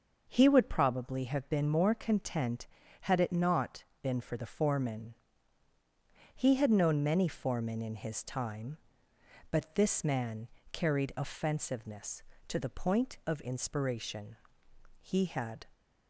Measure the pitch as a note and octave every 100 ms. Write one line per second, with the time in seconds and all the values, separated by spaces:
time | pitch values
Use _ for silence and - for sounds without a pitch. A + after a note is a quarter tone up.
0 | _ _ _ - C#4 C#4 - - C3+ B2+
1 | B2 C3 B2+ C#3 - D3 D3 D#3 F#3+ A3+
2 | - G#3 - E3 A#2+ A#2+ - - - -
3 | - F3+ F3+ F3 F3 E3 A#2 - - _
4 | C3+ B2+ - A#2 A#2+ - D3+ C#3 B2 A2
5 | A2 - _ _ _ _ _ _ _ _
6 | _ - - - B3+ C4 C#4 G#3+ E3 D3
7 | D3 E3+ F3+ - C3+ A#2+ A2+ A2+ A2+ G#2+
8 | A2+ A2+ - C3 A#2 G#2+ A#2 D3+ _ _
9 | _ _ _ - - D#3+ - - G#3 -
10 | D3+ C3+ A#2+ A2 A2+ - - - E3 C#3+
11 | C#3 - C#3+ - D#3 D3+ - A#2+ A2 G#2
12 | - - - - - E3 A#2+ - F3+ G#3
13 | C4 - - D3 A#2+ B2+ - D3 C3+ A#2
14 | - A2 G#2 A2+ - _ - - - -
15 | - F#3 F#3 C#3 A2+ A2+ - _ _ _